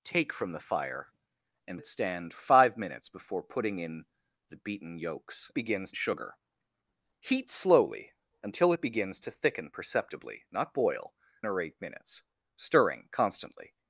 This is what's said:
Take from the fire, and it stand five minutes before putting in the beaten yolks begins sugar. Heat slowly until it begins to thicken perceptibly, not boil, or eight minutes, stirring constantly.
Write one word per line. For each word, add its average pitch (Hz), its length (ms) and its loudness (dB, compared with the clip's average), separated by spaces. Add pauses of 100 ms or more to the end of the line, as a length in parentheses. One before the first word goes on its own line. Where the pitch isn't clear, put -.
Take - 300 -2
from 98 180 -4
the 80 80 -8
fire, 69 520 -4 (560)
and 90 120 -8
it 82 100 -12
stand 87 480 -4
five 127 440 6
minutes 85 300 -8
before 92 340 -6
putting 107 380 -4
in 80 260 -8 (440)
the - 80 -20
beaten 85 420 -10
yolks - 540 -8
begins 104 420 -4
sugar. - 420 -4 (840)
Heat 262 300 -2
slowly 107 640 6 (300)
until 175 300 4
it 170 100 0
begins 107 400 -2
to - 100 -8
thicken - 380 -2
perceptibly, - 800 -4
not 113 220 -4
boil, 85 400 0 (320)
or 98 160 -2
eight 80 200 -8
minutes, - 420 -10 (340)
stirring 85 540 2
constantly. - 600 -2 (160)